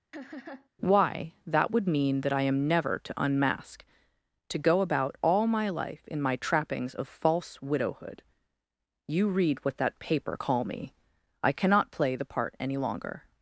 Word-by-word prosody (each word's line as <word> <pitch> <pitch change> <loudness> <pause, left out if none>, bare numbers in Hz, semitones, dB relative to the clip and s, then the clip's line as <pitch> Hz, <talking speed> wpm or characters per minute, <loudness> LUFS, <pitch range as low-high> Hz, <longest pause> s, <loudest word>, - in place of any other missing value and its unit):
"Why, 190 -3 +3
that 155 -2 +3
would 230 -3 +1
mean 140 -5 +1
that 140 - 0
I 135 0 +2
am 135 +1 +1
never 165 -2 +2
to - - -10
unmask; 140 -1 0 0.6
to - - -3
go 165 +4 +4
about 145 -8 0
all 195 +7 +4
my 220 -2 +1
life 160 -4 -5
in 155 - -5
my 130 -2 +1
trappings 140 -2 -1
of - - -6
false 165 +5 -1
widowhood. 140 -1 -3 0.8
You 180 +8 +1
read 180 -8 +1
what 140 -1 -2
that - - -1
paper - - -2
call - - 0
me! - - -8 0.5
I 135 - +4
cannot 200 +6 +3
play 135 -5 0
the 140 - -5
part - - -4
any 135 +1 -3
longer." 135 -2 -5
150 Hz, 160 wpm, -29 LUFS, 135-180 Hz, 0.8 s, go